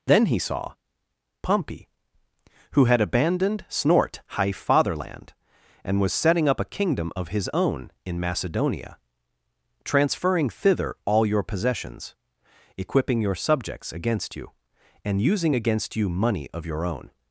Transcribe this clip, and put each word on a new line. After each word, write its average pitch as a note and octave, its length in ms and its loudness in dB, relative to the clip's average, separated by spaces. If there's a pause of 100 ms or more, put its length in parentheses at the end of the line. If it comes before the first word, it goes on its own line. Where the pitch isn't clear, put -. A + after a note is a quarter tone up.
Then F#3+ 200 6
he A#2+ 120 2
saw - 340 -4 (680)
Pompey, - 460 -2 (840)
who C3+ 140 6
had A#2+ 160 4
abandoned F3 680 0
snort - 580 2
high» G2 240 0
fatherland D#2+ 840 0 (500)
and G2 160 0
was G2 140 2
setting E3 340 2
up C3+ 140 2
a G2 40 -2
kingdom G#2 500 -2
of F2+ 160 -6
his G2 240 -2
own G#2 380 -2 (120)
in F2 160 -4
Macedonia, F2+ 760 -4 (880)
transferring D3 640 0
thither F2+ 460 0 (100)
all G#2+ 200 2
your G#2 180 0
possessions, G2 720 -6 (600)
equipping A#2 460 0
your G2 140 0
subjects - 560 -4
against G2 440 -4
you, C#2+ 160 -12 (520)
and G2 180 0
using E3 340 2
against A2 400 -2
you G#2+ 140 0
money F2+ 440 -2
of D#2+ 140 -8
your D#2+ 180 -4
own. E2 260 -6 (200)